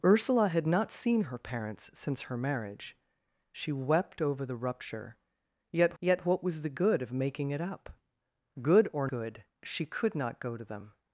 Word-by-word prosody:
Ursula 220 +4 +6
had 165 -2 +1
not 180 +7 +3
seen 235 -3 +2
her 130 -5 -8
parents 110 -3 -7
since 140 -3 -4
her 125 - -6
marriage. 120 -6 -4 0.5
She 155 - -5
wept 150 +8 +1
over 140 -3 -1
the 130 - -5
rupture, 120 -2 -6 0.5
yet 170 0 +3
yet 180 0 +2
what 180 0 +2
was 170 -4 -2
the 155 0 -4
good 180 +8 +3
of 125 -1 -7
making 140 +2 -1
it 145 +3 -2
up! 190 +3 -7 0.7
Good 190 - +7
or 140 -3 -1
good, 115 -5 -6 0.2
she 165 - -3
could 220 +7 -1
not 130 -6 -3
go 120 -2 -5
to 115 - -11
them. 105 0 -12
140 Hz, 180 wpm, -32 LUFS, 120-175 Hz, 0.7 s, Good